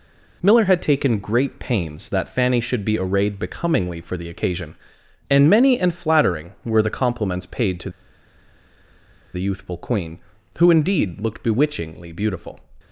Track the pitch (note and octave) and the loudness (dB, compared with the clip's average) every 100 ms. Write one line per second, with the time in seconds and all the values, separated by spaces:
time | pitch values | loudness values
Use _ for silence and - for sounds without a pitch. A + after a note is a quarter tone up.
0 | _ _ _ _ F#3+ A#3 F#3 F3 - C#3 | _ _ _ _ 4 4 4 2 2 2
1 | C3+ A2 - A#2 C#3 - - A2+ E2 D2+ | 2 0 0 0 0 -6 -2 -2 -2 -6
2 | - F#2+ - - B2+ B2 - A#2 G2+ G#2+ | -4 -2 -2 0 2 0 0 -2 0 -2
3 | F#2 G2 G#2 G2+ F#2 - E3+ C#3 F2+ E2+ | 0 0 0 -2 -8 -4 0 0 0 -6
4 | - F2 E2+ E2 F#2+ E2+ D2+ - - _ | -6 -6 -6 -4 -4 -4 -8 -14 -20 _
5 | _ _ _ C#3 C#3+ G#3+ C4+ B3+ F3+ E3+ | _ _ _ 4 6 6 4 2 0 -2
6 | D#3 D#3+ A#2 D#2+ E2 - A#2+ A2 G#2 - | 0 2 2 -2 -10 -10 0 2 0 0
7 | B2 A#2+ G2 F2+ - - G#2+ F2+ G2 - | -2 0 -2 -4 -6 -2 -2 -2 -8 -12
8 | _ _ _ _ _ _ _ _ _ _ | _ _ _ _ _ _ _ _ _ _
9 | _ _ _ F2+ G2 F#2 - F2 - A2+ | _ _ _ -4 -2 -4 -6 -10 -2 -2
10 | E2 E2 - _ _ - F3 E3 D3+ F#3+ | -2 -12 -18 _ _ 2 4 6 4 0
11 | G2+ F2+ A2 - A#2 A2 D3+ - D#2+ D#2+ | -2 -2 -6 -2 -2 2 0 -2 -8 -10
12 | E2+ E2 G#2 F2 - - _ - _ | -12 -4 -2 -2 -10 -16 _ -20 _